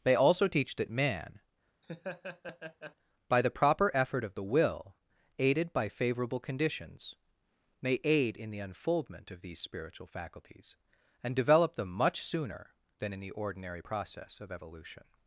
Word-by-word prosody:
They 130 0 +6
also 180 +3 +6
teach 150 -8 0
that - - -3
man, 135 +4 -1 1.9
by 125 0 +6
the - - +1
proper 155 +8 +4
effort 130 -1 +1
of 100 -3 -7
the 100 - -6
will, 100 - +1 0.4
aided 150 +6 +2
by 105 - 0
favorable 125 +2 -2
conditions, 130 - -4 0.7
may 130 0 +1
aid 150 -8 +3
in 110 0 -10
the 105 - -8
unfoldment 125 - -4
of 90 -2 -13
these 90 -3 -9
spiritual - - -6
faculties, - - -9 0.5
and 125 +1 -3
develop 155 +6 +6
them 95 - -5
much 90 - +1
sooner - - -1 0.3
than 105 - -4
in 95 - -8
the 95 0 -10
ordinary 95 -4 -7
process - - -6
of - - -13
evolution. 80 0 -13
125 Hz, 145 wpm, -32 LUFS, 100-145 Hz, 1.9 s, They